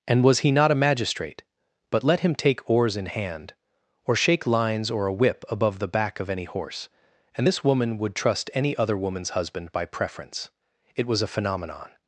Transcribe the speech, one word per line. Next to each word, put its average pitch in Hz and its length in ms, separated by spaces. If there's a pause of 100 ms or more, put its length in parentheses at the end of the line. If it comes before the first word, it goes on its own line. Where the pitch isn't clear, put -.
And 123 160
was 131 160
he 147 120
not 147 200
a 147 40
magistrate? 127 680 (460)
But 117 140
let 160 180
him 175 140
take - 340
oars 117 280
in 95 100
hand, 92 460 (520)
or 120 100
shake - 320
lines 113 420
or 107 180
a 98 60
whip 107 360
above 104 300
the 101 80
back 107 320
of 95 100
any 92 160
horse, - 440 (460)
and 123 120
this 180 200
woman 123 340
would 107 160
trust - 400
any 139 220
other 107 200
woman's 92 340
husband 87 420
by 87 120
preference. - 680 (440)
It 120 120
was 110 160
a 101 40
phenomenon. 90 640 (180)